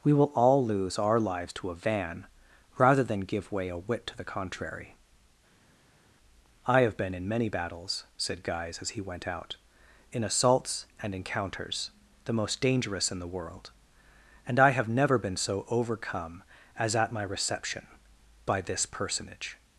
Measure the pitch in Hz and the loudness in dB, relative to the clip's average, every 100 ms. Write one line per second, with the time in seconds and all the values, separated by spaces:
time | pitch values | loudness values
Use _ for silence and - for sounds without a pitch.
0 | 147 147 143 123 123 139 117 101 92 - | 6 6 4 6 6 6 4 0 -2 0
1 | 104 113 104 90 87 - 95 85 110 107 | 2 4 2 -2 -6 -8 -8 -4 -2 -2
2 | 85 90 - _ _ - _ - 127 139 | -4 -10 -14 _ _ -20 _ 4 6 6
3 | 120 104 95 107 - 101 92 87 95 117 | 2 -2 -2 -4 -2 -4 -4 -6 -4 -4
4 | - - - 104 92 - 87 - - - | -4 -10 -8 -6 -6 -6 -8 -8 -14 -20
5 | _ _ _ _ _ _ _ _ _ _ | _ _ _ _ _ _ _ _ _ _
6 | _ _ _ - _ _ - 131 120 - | _ _ _ -20 _ _ 4 6 4 2
7 | 98 90 92 113 113 92 85 85 90 - | -4 -4 -2 0 0 -2 -4 -8 -8 -8
8 | - - - 87 90 85 85 - 95 - | -8 -8 -6 -4 -4 -4 -6 -8 -8 -8
9 | 95 87 - 85 - - _ _ - - | -8 -6 -6 -6 -10 -16 _ _ -20 -20
10 | _ 123 104 - 127 131 - - - - | _ -4 0 4 6 4 2 -8 -10 -8
11 | 110 95 92 - 95 - 85 - - - | -6 -6 -4 -4 -4 -6 -8 -8 -8 -14
12 | _ _ - 113 104 - 131 131 110 95 | _ _ -2 -2 0 0 2 2 0 -2
13 | - 92 87 90 82 90 - _ _ _ | -2 -4 -6 -8 -8 -12 -18 _ _ _
14 | - - - - - 127 139 127 110 117 | -20 -20 -20 -16 -2 6 6 6 2 2
15 | 143 123 98 92 - 98 - 117 117 110 | 4 4 2 -4 -2 -4 0 -2 0 -4
16 | - 95 82 85 - - - - 113 113 | -6 -6 -8 -14 -20 -20 -20 -2 0 2
17 | 107 110 98 98 - 107 - - - - | 2 0 -4 -4 -4 -4 -6 -8 -12 -20
18 | _ _ _ - - 98 92 92 - - | _ _ _ -10 -2 -2 -2 -4 -4 -4
19 | 95 - - - - - _ | -6 -6 -8 -12 -12 -12 _